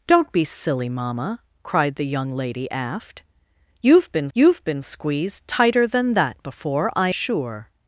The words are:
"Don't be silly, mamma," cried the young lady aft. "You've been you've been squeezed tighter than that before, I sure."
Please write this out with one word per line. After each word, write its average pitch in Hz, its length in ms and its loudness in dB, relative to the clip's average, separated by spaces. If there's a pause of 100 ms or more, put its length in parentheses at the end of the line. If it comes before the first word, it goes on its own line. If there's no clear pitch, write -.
"Don't 339 240 6
be 170 120 2
silly, 127 460 -4
mamma," 123 500 -6 (240)
cried 147 320 0
the 151 100 -4
young 135 280 -4
lady 127 380 -6
aft. 131 520 -8 (580)
"You've 330 300 6
been 143 220 -4
you've 320 300 4
been 143 180 -4
squeezed 151 680 -6
tighter 240 400 2
than 247 260 0
that 147 300 0
before, 147 520 -4
I 185 140 0
sure." 123 600 -4 (180)